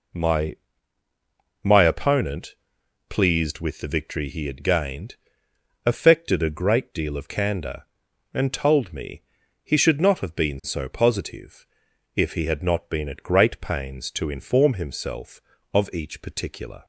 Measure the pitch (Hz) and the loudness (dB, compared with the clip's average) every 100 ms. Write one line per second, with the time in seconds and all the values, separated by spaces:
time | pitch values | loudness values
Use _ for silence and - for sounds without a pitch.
0 | _ 87 82 80 78 - _ _ _ _ | _ -2 0 2 -2 -6 _ _ _ _
1 | _ _ _ _ _ _ 101 104 85 - | _ _ _ _ _ _ 6 8 8 4
2 | 143 143 80 73 - _ _ _ _ _ | 2 2 0 -6 -10 _ _ _ _ _
3 | _ - 92 82 80 - 80 - 73 78 | _ 2 4 4 0 -2 -6 -6 -4 -4
4 | - 80 71 76 71 65 73 85 71 67 | -4 -6 -6 -6 -6 -4 0 0 0 -8
5 | 104 - _ _ _ _ _ _ - - | -12 -16 _ _ _ _ _ _ -4 4
6 | 160 165 - 90 80 76 92 117 - 82 | 4 4 2 0 0 0 0 0 -2 -6
7 | 76 71 - - 101 101 65 62 _ _ | -4 -6 -6 -4 -2 -2 -6 -10 _ _
8 | _ _ _ 123 135 - 147 151 104 73 | _ _ _ -4 -4 0 2 2 0 -10
9 | 50 - _ _ _ _ _ 151 - 143 | -10 -12 _ _ _ _ _ 2 2 4
10 | 185 190 87 - 78 67 - - 67 - | 2 2 -4 -2 -2 -2 -8 -6 -8 2
11 | 120 107 - - 50 - _ _ _ _ | 2 2 -8 -14 -18 -20 _ _ _ _
12 | _ - 82 85 78 76 87 85 _ 78 | _ -2 -2 -2 -2 -2 0 -2 _ -6
13 | 73 69 - 90 113 - - 78 67 65 | -6 -10 0 4 4 0 -6 -4 -4 -10
14 | - - 78 69 - 127 143 101 76 - | -10 -6 -6 -6 0 2 2 0 -6 -8
15 | 67 58 - - _ _ _ 101 101 87 | -10 -10 -14 -20 _ _ _ 0 0 -6
16 | 78 - - - 80 - 58 50 | -8 -10 -10 -8 -10 -10 -12 -12